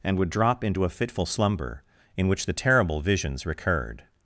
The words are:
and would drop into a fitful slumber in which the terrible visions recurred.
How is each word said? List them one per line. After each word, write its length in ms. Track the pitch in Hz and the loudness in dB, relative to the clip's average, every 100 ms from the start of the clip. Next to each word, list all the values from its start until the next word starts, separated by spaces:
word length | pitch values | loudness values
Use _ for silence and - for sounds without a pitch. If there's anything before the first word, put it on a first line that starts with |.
and 140 | 95 95 | 0 0
would 120 | 90 | 2
drop 340 | 104 117 123 | 2 2 2
into 200 | 110 95 | -2 0
a 60 | 92 | 0
fitful 360 | - 120 - | 0 -4 -2
slumber 580 | 85 - 104 92 64 57 _ _ _ - | -2 2 2 0 -6 -10 _ _ _ 0
in 100 | 92 | 2
which 180 | 95 | 2
the 80 | - | -2
terrible 480 | 87 131 131 90 78 | -2 2 4 2 0
visions 440 | 80 95 78 67 | 0 0 0 -6
recurred. 580 | 82 76 - 82 57 55 - _ | -6 -4 -2 -2 -4 -12 -18 _